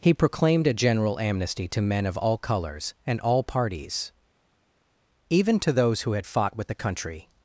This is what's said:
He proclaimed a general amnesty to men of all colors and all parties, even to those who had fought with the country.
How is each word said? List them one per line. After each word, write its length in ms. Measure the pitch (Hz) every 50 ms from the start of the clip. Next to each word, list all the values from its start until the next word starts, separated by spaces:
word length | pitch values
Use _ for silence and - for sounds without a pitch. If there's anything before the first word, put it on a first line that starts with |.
He 140 | - 170 165
proclaimed 500 | - 165 143 - - 165 160 165 165 156
a 80 | 151 117
general 460 | 110 123 123 113 110 107 107 101 -
amnesty 480 | 110 107 101 92 92 87 - - 95 90
to 120 | - 110
men 260 | 104 101 101 101 98
of 100 | 95 92
all 220 | - - 113 113 -
colors 560 | - - 110 95 85 78 73 76 - - - _ _
and 160 | 139 120 113
all 220 | - 117 120 131 127
parties, 680 | - - 127 120 107 92 78 69 - - - - - _ _ _ _ _ _ _ _ _ _ _ _ _ _ _ _ _ _ _ _ _ _ _ _
even 300 | 165 180 202 220 226 196
to 140 | - 165 135
those 280 | 127 123 117 113 -
who 120 | - 120 107
had 120 | 104 95
fought 320 | - - 123 104 98 -
with 120 | 110 104
the 80 | - 110
country. 560 | - - 107 92 - - 82 82 78 - _ _ _